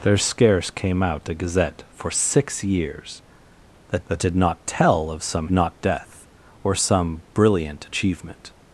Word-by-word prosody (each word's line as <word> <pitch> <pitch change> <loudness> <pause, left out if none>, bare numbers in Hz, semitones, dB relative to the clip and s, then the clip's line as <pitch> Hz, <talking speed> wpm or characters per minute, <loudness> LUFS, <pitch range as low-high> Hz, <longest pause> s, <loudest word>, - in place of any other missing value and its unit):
There 100 +1 +4
scarce 105 -4 +3
came 95 -1 -1
out 85 -4 -3
a 85 - -4
Gazette 90 -1 -2
for - - -8
six - - +2
years 95 -4 -4 0.7
that - - -2
that - - -4
did 90 -1 0
not 85 -3 +1
tell 80 0 +2
of 80 +2 -10
some 85 -4 -3
not 85 -2 +1
death - - -4 0.4
or 95 -1 +2
some 85 -4 +1
brilliant 90 -9 +2
achievement. 90 -4 -4
90 Hz, 150 wpm, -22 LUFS, 80-95 Hz, 0.7 s, There